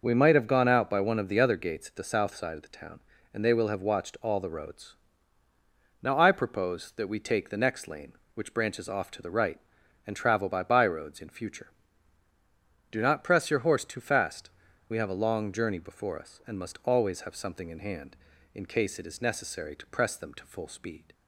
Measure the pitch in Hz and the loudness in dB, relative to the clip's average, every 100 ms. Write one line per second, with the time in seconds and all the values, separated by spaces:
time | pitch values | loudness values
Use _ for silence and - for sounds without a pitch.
0 | 117 120 147 151 107 127 123 123 104 101 | 2 6 8 6 6 4 6 4 4 0
1 | 101 110 95 101 127 92 87 78 - - | 2 0 0 4 4 2 -2 -6 -10 -12
2 | - 110 101 - 85 78 - - 80 82 | -2 0 -2 -4 -8 -8 -14 -18 -16 -18
3 | _ _ _ - 113 117 110 101 98 101 | _ _ _ 0 4 4 2 0 0 0
4 | - - 113 101 92 80 76 - - _ | -2 -8 -2 -2 -2 -8 -10 -14 -20 _
5 | _ _ _ _ _ _ _ _ _ _ | _ _ _ _ _ _ _ _ _ _
6 | 131 139 175 185 123 - 90 87 - - | -2 6 6 6 -2 -2 -2 -4 -10 -8
7 | 98 107 - 110 - 104 127 - - 76 | -4 -6 0 0 0 0 0 0 -14 -14
8 | 69 _ _ - 104 - 110 - 92 98 | -14 _ _ -12 -6 -2 -2 -4 -6 -6
9 | 92 - 87 104 101 - _ _ _ _ | -6 -10 -4 0 0 -2 _ _ _ _
10 | - 101 123 107 95 92 92 123 110 80 | -12 0 2 2 0 -4 4 6 6 0
11 | 76 - 78 - 110 - - _ _ _ | -8 -14 -18 -10 -10 -10 -20 _ _ _
12 | _ _ _ _ _ _ _ _ _ 110 | _ _ _ _ _ _ _ _ _ 0
13 | 123 147 - 175 - 143 156 139 - 127 | 2 0 4 2 4 0 4 2 0 -14
14 | - 139 85 - - _ _ _ _ 113 | 0 2 2 -4 -20 _ _ _ _ -4
15 | 104 95 110 113 104 101 113 92 82 - | -2 0 2 0 -2 -2 -2 -2 -8 -8
16 | 101 78 - - - 101 87 - - 123 | -6 -6 -12 -20 -10 -8 -8 -6 2 2
17 | 104 87 - - 98 85 85 85 101 85 | 2 -4 -10 -10 -10 -8 -12 -10 -8 -8
18 | 69 - _ _ _ 104 92 113 101 - | -12 -20 _ _ _ -14 -4 -2 -2 -4
19 | 85 - 120 107 - - 76 73 - - | -12 -4 -4 -4 -10 -10 -10 -12 -10 -2
20 | 120 - 78 69 - - 82 - - 78 | -2 -2 -14 -16 -16 -12 -12 -12 -14 -14
21 | _ _ | _ _